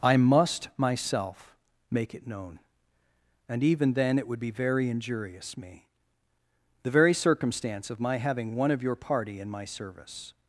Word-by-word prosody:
I 130 +1 +7
must 140 +7 +5
myself 125 -7 -2 0.4
make 115 -2 -2
it - - -17
known, 95 -8 -12 0.9
and 120 +3 -3
even 150 -4 +4
then 130 0 +2
it 140 - -3
would 120 -1 -6
be 120 -1 -5
very 130 +2 0
injurious 115 -6 -7
me, 90 -1 -16 1.0
the 125 - -4
very 160 +5 +8
circumstance 125 - 0
of 120 -2 -9
my 125 +2 -1
having 120 -3 -3
one 135 +4 +2
of 140 -4 -1
your 125 -1 -1
party 115 -7 -4
in 100 +1 -10
my 100 -1 -9
service. 95 - -12
120 Hz, 160 wpm, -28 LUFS, 110-130 Hz, 1.0 s, very